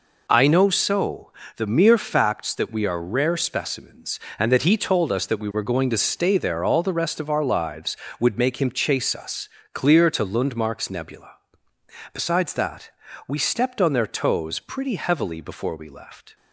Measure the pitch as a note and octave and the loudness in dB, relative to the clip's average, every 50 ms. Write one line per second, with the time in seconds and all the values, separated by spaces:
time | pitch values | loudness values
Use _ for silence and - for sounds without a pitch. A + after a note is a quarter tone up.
0 | _ _ _ _ _ - A2 A#2 C3+ D3 D#3 F3+ G3 G3+ F3+ - - - G3+ G3+ | _ _ _ _ _ 2 4 6 6 6 6 6 4 4 2 0 0 0 0 0
1 | D3+ E2+ D2 - - _ _ - - - - - A2+ G2+ A2 C#3+ G3 A3 A#3 G#3 | 0 -2 -4 -6 -12 _ _ -20 -20 -20 -6 -6 -2 0 4 6 6 6 6 4
2 | - - - C#3+ A2+ G#2+ G#2+ - - - - - A2+ - A2+ A2 G#2 F#2+ F2 E2+ | 2 0 0 2 2 2 0 -4 -6 -8 -4 -4 -4 -4 -2 -2 0 0 0 -2
3 | E2+ F2+ G#2 C3 D3 E3 F3 E3 - - - F#2+ - - - - - - - - | -4 -2 -2 0 0 0 0 -2 -4 -4 -4 -4 -4 -4 -10 -10 -12 -18 -20 -14
4 | - - - - - - - - G#2+ A#2 B2+ B2 - E3+ G3+ - - - F#3+ F3+ | -10 -10 -10 -10 -10 -16 -4 -2 2 4 4 4 6 4 2 2 2 0 2 2
5 | E3+ B2+ G2 F#2+ - - A2+ G2+ G#2+ G#2 G2 G#2+ G#2 B2 A#2+ C3 C3+ B2+ A#2 G#2 | 2 0 0 -2 0 -2 -4 -2 -2 -4 -2 -2 -2 0 0 2 2 2 0 0
6 | - - - _ E3 F#3 G#3 E3+ - F#2 E2 E2+ F2 G#2 B2+ D#3 F3 F#3+ F3 E3 | -2 -2 -2 _ 0 2 2 2 0 0 -2 0 0 2 2 2 0 0 -2 -2
7 | E3 D#3+ - - D3+ D3 D3+ D3+ D3+ B2+ G#2 F2+ E2 D#2+ D2+ D#2 D#2 - - - | -2 -2 -4 -8 -4 -2 -2 0 0 0 0 0 0 -2 -6 -8 -8 -8 -8 -8
8 | - - - - A#2 B2 G2+ G#2 B2 C3 - - C#3 B2+ - - - - C#3+ C3+ | -14 -18 -4 0 0 0 2 2 0 0 0 0 -2 -2 -2 -2 0 0 0 0
9 | - - - - - - - - - - _ - _ _ _ - - C#3+ D#3 E3 | -2 -4 -6 -6 -8 -10 -10 -10 -12 -14 _ -20 _ _ _ 0 4 6 6 8
10 | E3+ D#3+ - - A2 F#2 G2 A#2 B2+ C#3+ A#2 A#2 A2+ A2 A2 - - - F#2+ F2 | 6 4 2 0 -2 0 0 0 0 0 0 -2 -2 -2 -2 -4 -6 -6 -6 -8
11 | D#2+ - D2 C#2 - - - _ _ _ _ _ _ _ _ _ _ _ - - | -8 -8 -14 -18 -18 -20 -20 _ _ _ _ _ _ _ _ _ _ _ -20 -20
12 | - - _ - - - E3+ F3+ F3 - - B2 G#2 E2 D2+ - - - _ _ | -20 -12 _ -8 -2 0 0 0 0 0 -2 -2 -2 -2 -4 -12 -20 -20 _ _
13 | _ - - - - - C#3 D3 - - - - B3 B3+ - - F#3+ D#3+ C#3+ B2 | _ -20 -18 -16 -8 -6 -4 -2 -2 -2 0 0 0 -2 2 2 2 2 4 2
14 | A2 - - - - C3+ G#2 F2 D#2+ D#2+ D#2+ - _ - - C4+ C4+ C4+ A3+ D3 | 0 0 -2 0 0 2 2 2 -2 -4 -8 -8 _ -8 -8 -6 -4 -4 -4 -4
15 | - - F3 D3 A2 F2 E2 D#2+ D2+ D2+ D2+ - - F2+ E2 D2+ D#2 D2+ - - | -2 -2 0 0 -2 -4 -4 -6 -8 -12 -10 -4 -4 -4 -4 -4 -10 -14 -14 -18
16 | - - - - _ - - _ _ _ | -18 -18 -20 -20 _ -20 -20 _ _ _